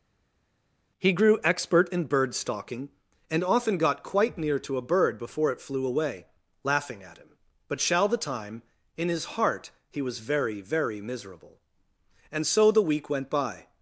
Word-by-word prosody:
He 190 0 +4
grew 215 +4 +6
expert 175 +1 +4
in 175 -2 -1
bird 135 -2 +1
stalking, 125 +6 -5 0.4
and 160 +2 +1
often 220 +1 +2
got 155 -4 +1
quite 205 +2 +1
near 150 -4 0
to 135 0 -5
a - - -2
bird 175 +9 +2
before 155 +6 -1
it - - -8
flew 135 -1 -4
away, 125 - -2 0.4
laughing 140 -7 -1
at 85 -2 -18
him. - - -25 0.4
But - - -4
shall 175 +3 +4
the 235 +3 0
time, 115 - -7 0.3
in 170 +1 -1
his 170 -2 -2
heart, - - -1 0.2
he 145 - -6
was 125 -3 -4
very, 110 -4 -2
very 105 -1 -2
miserable. 100 -6 -11 0.7
And 155 +1 -2
so 215 +8 +6
the 220 0 +5
week 150 -6 -1
went 135 -2 -3
by. 125 - -3
145 Hz, 170 wpm, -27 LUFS, 125-175 Hz, 0.7 s, grew